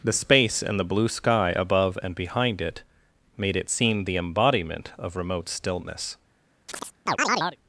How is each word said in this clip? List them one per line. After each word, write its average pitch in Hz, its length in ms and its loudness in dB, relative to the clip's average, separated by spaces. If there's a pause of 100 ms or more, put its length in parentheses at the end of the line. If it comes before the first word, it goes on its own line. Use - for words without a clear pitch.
The 110 100 2
space - 500 4
and 98 160 0
the 95 40 0
blue 98 240 2
sky 107 480 2
above 95 460 2
and 92 140 -6
behind 107 440 -2
it 82 220 -6 (560)
made 98 180 0
it 92 140 -2
seem 110 360 2
the 92 120 -2
embodiment 87 800 0
of - 180 -8
remote 90 320 -4
stillness. - 720 -8 (1500)